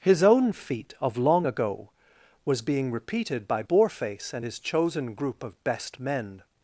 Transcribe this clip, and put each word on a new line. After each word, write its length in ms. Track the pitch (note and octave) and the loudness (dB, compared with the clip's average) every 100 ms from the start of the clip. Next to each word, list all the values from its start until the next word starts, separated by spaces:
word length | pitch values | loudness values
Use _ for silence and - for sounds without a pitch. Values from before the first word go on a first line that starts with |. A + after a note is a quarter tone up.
His 220 | F3+ F3 | 4 6
own 280 | F#3+ B3+ B3+ | 8 6 4
feat 440 | - - A#2+ - - | -2 -6 -6 -6 -4
of 160 | C3+ | -4
long 320 | A2+ D3+ F3 | 0 2 4
ago 460 | D3+ A#2 A2 G2+ G#2 _ _ _ _ _ | 2 -2 -2 -4 -12 _ _ _ _ _
was 180 | - B2+ | -2 -2
being 300 | A2+ C#3 C3 | 0 -2 -2
repeated 560 | A#2 - A3+ A3+ C3 G2+ | -4 -4 -6 -4 -6 -4
by 140 | A2+ | -4
Boarface 720 | G#2+ F3 A3 - A2 G2+ - | 2 4 4 0 -8 -6 -10
and 120 | B2+ | -8
his 160 | A#2 - | -8 -8
chosen 560 | - D#3+ E3+ D3+ B2+ | -2 0 0 -2 -6
group 300 | G#2+ C#3 - | -4 -6 -4
of 180 | A#2+ - | -12 -6
best 380 | C#3 A2+ - - | -4 -4 -8 -10
men! 420 | B2+ C#3 G#2 F#2+ _ _ | -4 -4 -6 -12 _ _